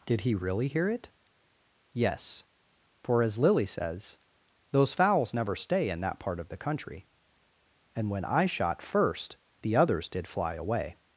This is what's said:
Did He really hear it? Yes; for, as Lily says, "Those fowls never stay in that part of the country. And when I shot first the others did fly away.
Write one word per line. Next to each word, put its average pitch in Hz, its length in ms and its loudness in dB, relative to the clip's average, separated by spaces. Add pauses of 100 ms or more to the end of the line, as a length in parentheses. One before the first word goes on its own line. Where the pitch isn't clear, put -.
Did 113 160 2
He 120 120 2
really 92 340 0
hear 160 220 0
it? 240 200 -6 (840)
Yes; - 520 -2 (580)
for, 120 200 4
as 110 160 0
Lily 147 280 4
says, 85 520 -6 (540)
"Those 139 220 4
fowls 185 420 4
never 104 220 0
stay 170 340 0
in 85 120 -4
that 92 180 -2
part 87 200 -4
of 82 100 -10
the 101 80 -10
country. 143 480 -6 (920)
And 107 140 -2
when 98 140 -2
I 156 220 2
shot 87 360 -2
first - 560 -2 (240)
the 107 140 0
others 123 320 2
did 90 200 -6
fly 85 260 -2
away. 85 420 -4 (220)